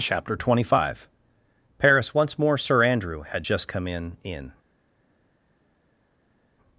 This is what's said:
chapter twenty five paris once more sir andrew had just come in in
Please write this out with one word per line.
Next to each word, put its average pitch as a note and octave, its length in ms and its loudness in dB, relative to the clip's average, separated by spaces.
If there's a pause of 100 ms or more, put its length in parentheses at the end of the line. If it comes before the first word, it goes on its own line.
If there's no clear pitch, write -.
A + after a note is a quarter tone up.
chapter F2 340 -4
twenty A#2+ 400 2
five D2 320 -2 (680)
paris C#3 380 4
once D3+ 240 0
more D3 180 2
sir B2+ 260 2
andrew F#2+ 380 0
had F2 240 -8
just G2 240 -2
come F#2 180 -6
in E2+ 380 -6
in D2 300 -10 (2250)